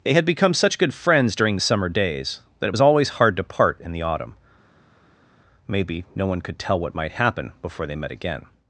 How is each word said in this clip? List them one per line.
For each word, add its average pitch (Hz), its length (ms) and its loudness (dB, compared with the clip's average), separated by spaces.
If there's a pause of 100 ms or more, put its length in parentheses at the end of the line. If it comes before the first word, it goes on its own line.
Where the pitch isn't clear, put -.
They 135 100 0
had 165 120 4
become 180 280 2
such - 260 0
good 160 140 2
friends 139 420 2
during 107 200 2
the 92 60 -2
summer 95 300 0
days 85 520 -2 (180)
that - 80 -2
it 95 60 -2
was 113 100 0
always 147 280 6
hard 110 280 4
to 95 60 -4
part - 380 0
in 85 100 -10
the 85 120 -4
autumn; 78 320 -4 (1300)
maybe, 87 380 -4 (100)
no 95 100 -2
one 92 160 -2
could 82 160 -10
tell 95 220 -2
what 85 160 -6
might 78 180 -6
happen 104 480 -2
before 85 240 -8
they 73 100 -8
met 73 160 -8
again. 71 320 -8 (260)